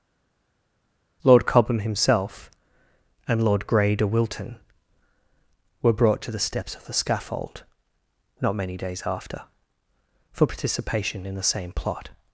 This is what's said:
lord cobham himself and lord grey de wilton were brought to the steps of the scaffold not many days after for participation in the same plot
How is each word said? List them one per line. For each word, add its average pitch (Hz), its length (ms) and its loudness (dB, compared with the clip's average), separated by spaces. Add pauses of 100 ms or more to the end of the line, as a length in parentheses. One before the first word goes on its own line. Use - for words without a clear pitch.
(1200)
lord 127 220 8
cobham 120 340 4
himself 104 680 -2 (760)
and 113 160 2
lord 104 240 2
grey 104 300 4
de 104 120 0
wilton 110 480 -2 (1300)
were 117 100 4
brought 107 300 2
to 107 100 -8
the 104 80 -8
steps - 360 -6
of - 100 -20
the - 80 -10
scaffold - 720 -4 (800)
not 104 140 0
many 92 220 -4
days 92 280 -6
after - 360 -6 (920)
for - 140 2
participation - 800 -6
in 98 100 -6
the 95 60 -6
same 90 300 -4
plot - 380 -4 (240)